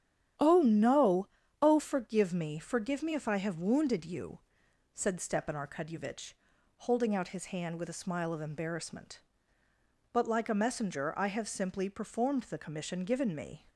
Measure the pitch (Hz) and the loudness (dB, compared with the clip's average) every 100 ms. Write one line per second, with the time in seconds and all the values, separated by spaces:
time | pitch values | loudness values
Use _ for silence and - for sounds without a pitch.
0 | _ _ _ _ 302 359 262 208 233 285 | _ _ _ _ 6 8 8 6 6 8
1 | 233 180 196 _ _ _ 302 311 - 277 | 6 4 -2 _ _ _ 6 6 2 -4
2 | 214 220 190 175 156 151 - 240 214 277 | 0 2 2 0 -2 -6 -4 -4 -2 -4
3 | 320 302 - 202 202 165 180 269 302 202 | -2 -4 -2 -2 -2 -2 2 2 2 0
4 | 156 160 87 - _ _ _ _ _ - | -4 -8 -8 -12 _ _ _ _ _ -4
5 | 202 180 - 160 - 147 143 - 160 160 | -4 -4 -4 -4 -4 -8 -8 -8 -8 -8
6 | 135 - - _ _ _ _ _ - 240 | -10 -10 -16 _ _ _ _ _ 0 2
7 | 233 202 180 185 - 185 170 165 170 165 | 2 0 -2 -8 -6 -6 -4 -6 -8 -6
8 | - 175 165 160 156 151 165 170 - - | -6 -4 -2 -4 -6 -6 -6 -6 -8 -14
9 | - - _ _ _ _ _ _ _ _ | -16 -20 _ _ _ _ _ _ _ _
10 | _ 233 233 226 226 202 226 - 202 143 | _ -2 0 -2 0 0 0 -2 -4 -2
11 | 143 - 196 202 214 - 185 196 196 - | -4 -2 -4 -4 -6 -4 -4 -2 -6 -6
12 | 208 - 247 277 - 151 - 156 - 180 | -8 -2 -2 -2 -4 -10 -8 -8 -6 -6
13 | 185 254 254 151 78 151 _ | -2 0 0 -2 -8 -14 _